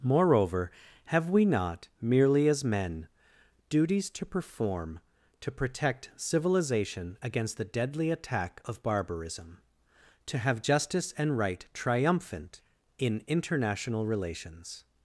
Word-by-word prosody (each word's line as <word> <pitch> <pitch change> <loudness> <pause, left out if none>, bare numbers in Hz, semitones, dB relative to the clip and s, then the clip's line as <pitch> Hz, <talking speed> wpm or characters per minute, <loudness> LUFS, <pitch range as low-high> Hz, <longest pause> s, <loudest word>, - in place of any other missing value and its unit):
Moreover, 110 - +4 0.3
have 165 +1 +2
we 210 +3 +6
not, 90 - 0
merely 135 +5 +6
as 150 -1 +3
men, 95 -9 -2 0.6
duties 190 +6 +2
to 195 - -7
perform 95 - -4 0.4
to - - -5
protect 135 0 -2
Civilization 125 - 0
against 115 -3 -3
the 110 - -4
deadly 145 +9 -2
attack 125 - -4
of 120 -4 -8
barbarism, 85 -4 -4 0.7
to 140 - -3
have 120 -2 0
Justice 150 - +1
and 150 -3 +1
Right 95 -5 -2
triumphant 125 - 0 0.4
in 110 -4 -1
international 125 - -1
relations? 85 -5 -6
120 Hz, 110 wpm, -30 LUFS, 95-150 Hz, 0.7 s, we